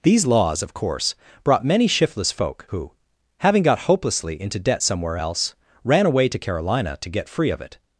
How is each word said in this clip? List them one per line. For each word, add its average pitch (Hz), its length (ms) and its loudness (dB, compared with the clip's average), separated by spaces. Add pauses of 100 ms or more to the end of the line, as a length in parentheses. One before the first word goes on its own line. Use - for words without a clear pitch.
These 196 220 4
laws 101 380 2
of - 100 -12
course - 420 -6 (280)
brought 127 200 4
many 208 240 2
shiftless - 440 0
folk - 360 -6
who, 80 240 -8 (480)
having 202 240 4
got 135 160 4
hopelessly 95 600 -2
into 98 200 -6
debt 123 240 0
somewhere 85 360 -2
else, 80 380 -4 (280)
ran 143 220 4
away 131 220 2
to - 100 -4
Carolina 90 640 -4
to - 100 -12
get 92 200 -6
free 156 200 -2
of 76 120 -4
it. - 160 -16 (220)